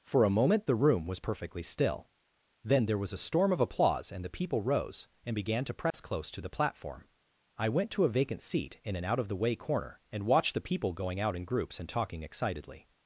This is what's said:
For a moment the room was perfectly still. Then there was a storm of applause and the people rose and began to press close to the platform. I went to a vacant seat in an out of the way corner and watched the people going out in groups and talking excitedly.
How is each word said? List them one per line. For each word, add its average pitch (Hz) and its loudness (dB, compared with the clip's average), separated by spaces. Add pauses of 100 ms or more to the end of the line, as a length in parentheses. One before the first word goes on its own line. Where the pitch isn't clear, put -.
For 127 4
a 98 6
moment 151 4
the 135 2
room 113 4
was 90 -4
perfectly 90 -6
still. - -2 (540)
Then 120 4
there 107 4
was 98 -2
a 95 -6
storm 190 2
of 156 0
applause 110 2
and 92 -6
the 90 -8
people 175 -2
rose 104 -2 (200)
and 117 -4
began 110 -2
to - -6
press - -2
close 82 -4
to - -10
the 85 -8
platform. - -6 (480)
I 110 0
went 147 0
to 196 4
a 113 0
vacant 131 0
seat - 0
in 104 -2
an 87 -2
out 113 0
of 110 -4
the 101 -2
way 110 2
corner - -4 (100)
and 104 -4
watched 135 4
the - 0
people 107 -2
going 92 -4
out 101 0
in 90 -6
groups 107 -2
and 82 -8
talking 90 -4
excitedly. 76 -6 (180)